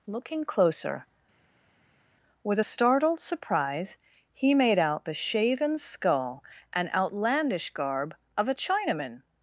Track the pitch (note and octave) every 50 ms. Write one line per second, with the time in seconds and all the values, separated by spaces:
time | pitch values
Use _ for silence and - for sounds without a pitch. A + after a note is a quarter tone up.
0 | _ - G3+ A#3+ - - D#4+ D#4 D4+ - - - F#3 E3 D#3 - - C#3 C#3 C3+
1 | - _ _ _ _ _ _ _ _ _ _ _ _ _ _ _ _ _ _ _
2 | _ _ _ _ _ _ _ _ _ G#3 G#3 G3+ G#3+ - - - A#3+ A#3+ C4 C#4
3 | D4+ D#4+ E4 D#4+ - - E4+ - - - F#3+ D#3 C#3 C#3 C#3 D#3 F#3+ - - _
4 | _ _ _ _ _ _ _ - - C4+ C#4+ C#4 C4 A#3 G#3 F3+ D#3+ D3+ D3+ -
5 | _ - D#3 - - - - G#3+ A3 A#3+ C4 B3+ D4 D4+ D#4 D4+ - - - -
6 | - F3+ D3+ C3+ C3 B2 B2+ C3+ _ - - - _ _ - F3+ F3+ - - F#3+
7 | F#3+ E3+ - G3+ G#3 A3+ C4 D4+ D#4+ C#4 G3+ E3 - - _ - C#3 C#3 C3+ C3+
8 | C#3+ D#3 - _ _ _ _ - G#3 B3 C4+ - - - F#4+ G#4 G#4 E4 F#3 D3+
9 | C#3+ B2 A2+ B2+ _ _ _ _